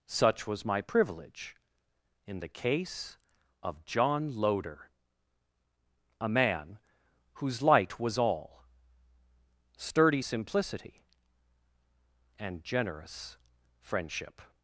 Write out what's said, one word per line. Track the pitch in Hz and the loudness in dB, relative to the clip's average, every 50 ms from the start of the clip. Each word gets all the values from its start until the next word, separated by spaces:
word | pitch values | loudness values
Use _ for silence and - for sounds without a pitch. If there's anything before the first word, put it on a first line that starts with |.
| _ | _
Such | - - - 127 113 - - - | -10 0 4 4 4 4 2 -4
was | 110 104 98 - | -6 -6 -4 -2
my | 107 98 101 | -2 -2 -2
privilege | 101 - - 233 208 113 85 80 - - _ - - - - _ _ _ _ _ _ _ _ _ _ _ _ _ _ | -4 0 2 2 2 2 -2 -12 -14 -16 _ -16 -16 -16 -16 _ _ _ _ _ _ _ _ _ _ _ _ _ _
in | - 98 90 | -10 -8 -8
the | 85 | -8
case | 78 - - - 123 135 165 185 - - - - - - _ _ _ _ _ _ _ _ _ | -10 -10 -2 0 0 0 0 -2 -6 -10 -12 -12 -14 -16 _ _ _ _ _ _ _ _ _
of | - 92 80 76 - | -8 -8 -8 -8 -12
John | - - 117 120 139 147 147 156 151 127 | -4 0 2 2 2 2 0 -2 -4 -2
Loder, | 107 107 104 104 98 85 82 76 - - _ _ _ _ _ _ _ _ _ _ _ _ _ _ _ _ _ _ _ _ _ _ _ _ _ _ _ | 0 2 2 2 2 -2 -6 -12 -14 -20 _ _ _ _ _ _ _ _ _ _ _ _ _ _ _ _ _ _ _ _ _ _ _ _ _ _ _
a | 110 110 | -2 2
man | 110 127 131 110 90 78 76 80 101 - _ _ _ _ _ _ _ _ _ _ _ | 4 4 4 4 2 -2 -6 -12 -18 -20 _ _ _ _ _ _ _ _ _ _ _
whose | - 139 135 123 117 | -6 -4 -4 -4 2
light | 135 156 151 120 95 - - - | 6 6 6 6 6 2 -6 -4
was | 117 117 101 | -4 -2 0
all | 123 120 113 90 78 73 - - - _ _ _ _ _ _ _ _ _ _ _ _ _ _ _ _ _ _ _ _ _ _ _ | 2 0 0 0 -2 -6 -16 -20 -20 _ _ _ _ _ _ _ _ _ _ _ _ _ _ _ _ _ _ _ _ _ _ _
sturdy | - - - - 160 160 160 147 139 | -14 -14 0 4 6 6 6 6 2
simplicity | 123 - 123 113 107 - - 202 190 - - 95 - - _ _ _ _ _ _ _ _ _ _ _ _ _ _ _ _ _ _ _ _ _ _ _ _ _ _ _ _ _ - | -2 -2 -4 -4 -4 0 0 -2 0 0 -8 -10 -10 -14 _ _ _ _ _ _ _ _ _ _ _ _ _ _ _ _ _ _ _ _ _ _ _ _ _ _ _ _ _ -8
and | 107 98 90 82 82 | -8 -6 -6 -8 -8
generous | - 123 123 120 98 78 76 82 - - - - - - _ _ _ _ _ _ _ _ _ | -4 -2 -2 -2 -2 -6 -10 -14 -16 -16 -14 -14 -16 -18 _ _ _ _ _ _ _ _ _
friendship. | _ - 113 95 82 78 - - - - _ - - - _ _ | _ -2 -2 -2 -2 -2 -8 -10 -10 -12 _ -20 -20 -20 _ _